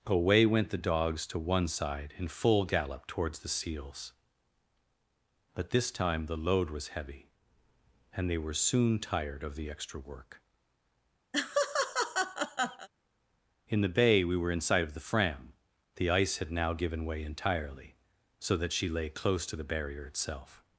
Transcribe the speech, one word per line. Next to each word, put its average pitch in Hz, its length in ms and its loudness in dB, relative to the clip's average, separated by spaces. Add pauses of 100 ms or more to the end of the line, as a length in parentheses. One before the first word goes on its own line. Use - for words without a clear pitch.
Away 101 400 8
went 110 240 4
the 92 80 -2
dogs 82 480 0
to - 100 -6
one 87 300 2
side 73 500 -4
in 90 100 -4
full 104 380 4
gallop 73 400 -2
towards 82 340 -4
the - 100 -10
seals. 71 640 -8 (1400)
But 87 160 -6
this 123 220 0
time 82 340 0
the 80 120 -4
load 87 340 2
was 73 240 -8
heavy, 69 320 -8 (840)
and 92 160 -2
they 85 120 0
were 78 160 -4
soon 117 420 2
tired 73 460 -4
of 71 120 -6
the 76 140 -6
extra 73 300 -10
work. 67 420 -14 (3250)
In 104 120 2
the 98 80 2
bay 107 340 6
we 87 140 2
were 87 160 2
in 85 80 2
sight 90 220 2
of 76 100 -4
the 78 80 -12
Fram. 78 540 -2 (420)
The 87 140 0
ice 95 280 2
had 80 120 -6
now 85 240 0
given 82 320 -2
way 80 160 -4
entirely, 76 720 -4 (460)
so - 160 0
that 85 160 -2
she - 160 -2
lay 80 200 -2
close 92 380 -2
to - 100 -8
the 78 100 -8
Barrier 71 420 -6
itself. - 560 -10 (140)